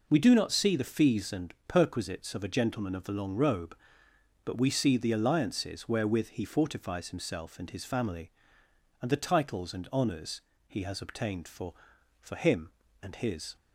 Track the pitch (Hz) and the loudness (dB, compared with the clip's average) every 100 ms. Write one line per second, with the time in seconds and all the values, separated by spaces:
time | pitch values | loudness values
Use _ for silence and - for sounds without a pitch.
0 | _ 147 240 240 - - 202 160 123 - | _ 6 8 8 6 2 2 2 -2 4
1 | 147 110 98 95 87 - - 180 151 123 | 4 4 -2 -8 -8 -12 2 4 4 2
2 | 95 92 - - 101 127 113 113 98 92 | -4 -8 -8 -6 -2 0 0 0 -6 -6
3 | 95 101 98 98 147 98 85 - _ _ | -4 -4 -4 0 0 0 -6 -14 _ _
4 | _ _ _ _ - 107 131 - 147 123 | _ _ _ _ -8 0 0 2 2 2
5 | 117 110 113 165 107 - - 82 - 113 | 2 2 2 2 0 -4 -8 -10 -2 0
6 | 107 113 107 - 104 - 156 - - 87 | 2 2 0 -6 -2 0 0 -2 -6 -8
7 | - 90 - 87 82 - 87 87 - 127 | -8 -10 -8 -8 -10 -12 -10 -10 -4 -2
8 | 113 85 80 _ _ _ _ _ _ _ | -2 -4 -12 _ _ _ _ _ _ _
9 | 123 143 - 175 139 98 90 95 87 135 | -2 -2 2 2 2 -6 -6 -8 -2 0
10 | 120 82 - - _ _ _ 107 92 95 | 0 -2 -10 -14 _ _ _ -6 -6 -8
11 | 90 - 113 90 80 - 90 - - _ | -10 -6 -4 -4 -10 -10 -10 -10 -20 _
12 | _ _ - - 170 104 82 _ _ _ | _ _ -14 0 2 2 -2 _ _ _
13 | 98 - 120 80 - - _ | -16 -6 -6 -6 -12 -16 _